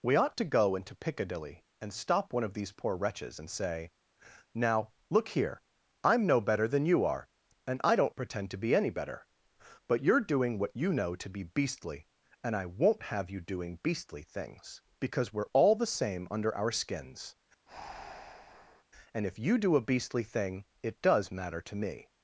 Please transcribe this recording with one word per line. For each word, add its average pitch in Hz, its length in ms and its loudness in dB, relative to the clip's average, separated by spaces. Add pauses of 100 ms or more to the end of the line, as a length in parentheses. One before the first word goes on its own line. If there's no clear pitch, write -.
We 127 120 4
ought 240 220 4
to 170 180 -2
go 104 200 6
into 92 200 -6
Piccadilly 90 680 -6 (160)
and 104 140 -10
stop 185 400 -2
one 123 100 0
of 101 120 -4
these 101 160 -4
poor 101 260 -4
wretches 85 420 -4
and 78 140 -12
say: 82 400 -4 (640)
'Now, 113 380 0 (160)
look 214 180 2
here, 92 340 0 (440)
I'm 220 200 6
no 139 140 6
better 110 300 2
than 143 160 2
you 160 180 4
are, 67 240 0 (400)
and 127 160 -2
I 214 140 6
don't 156 180 2
pretend 107 360 -6
to 101 60 -6
be 113 160 2
any 180 180 2
better, 71 360 -8 (640)
but 120 120 4
you're 214 200 6
doing 127 360 0
what 101 160 0
you 170 200 0
know 90 240 0
to - 120 -10
be 92 140 -8
beastly, 87 640 -4 (380)
and 113 100 0
I 98 100 -2
won't 135 380 2
have 98 260 -4
you 98 120 -6
doing 87 400 -6
beastly 160 400 -4
things, - 600 -12 (160)
because 131 340 -2
we're 104 180 -4
all 175 220 6
the 220 180 -2
same 92 380 -4
under 107 260 -2
our 107 140 -2
skins, - 640 -8 (1800)
and 104 120 0
if 90 120 -4
you 180 220 0
do 190 160 4
a 127 120 4
beastly 123 360 0
thing 98 420 -4 (200)
it 113 180 -6
does 117 300 4
matter 90 300 -6
to - 120 -12
me. 98 360 -6 (120)